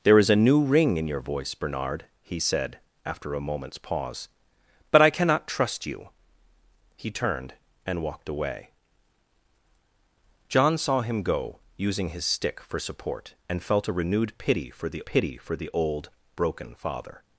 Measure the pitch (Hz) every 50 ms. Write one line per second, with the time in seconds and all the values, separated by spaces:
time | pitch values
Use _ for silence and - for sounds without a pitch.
0 | _ 101 107 107 101 101 107 104 110 123 143 151 147 135 139 156 165 135 92 80
1 | 80 76 73 69 64 69 71 69 67 - - _ 85 73 71 67 67 67 73 82
2 | - _ _ _ _ - 90 82 - - - 76 65 65 - - _ _ _ _
3 | _ 76 76 - - 73 71 71 73 71 73 71 67 65 - - - - 90 76
4 | 67 62 60 - - - _ _ _ _ _ _ _ _ _ _ _ _ - 151
5 | 151 156 - - 175 170 151 156 - - - - 127 113 - - - 78 62 50
6 | - - _ _ _ _ _ _ _ _ _ _ _ _ _ _ _ _ _ -
7 | - 113 104 - 120 110 78 64 65 65 - _ _ _ _ _ _ - 92 87
8 | 78 76 69 - _ - 76 73 73 67 60 50 - - _ _ _ _ _ _
9 | _ _ _ _ _ _ _ _ _ _ _ _ _ _ _ _ _ _ _ _
10 | _ _ _ _ _ _ _ _ _ _ - 131 135 151 165 156 - - 135 131
11 | 110 120 117 107 87 90 82 71 64 55 - - _ _ _ - 98 101 98 101
12 | 95 82 80 87 85 - - - - 82 - - - _ - 80 - - 78 -
13 | - 82 69 53 _ - - _ _ - 90 87 - - 107 104 - - 90 90
14 | 85 85 98 107 113 107 - _ - - 131 90 67 62 - - - 80 82 80
15 | - - - 139 - 76 62 58 - - 82 80 85 - - 87 80 78 76 76
16 | 73 - _ _ _ _ _ - 85 82 - - 69 62 62 _ - 80 69 62
17 | - - - - _ _ _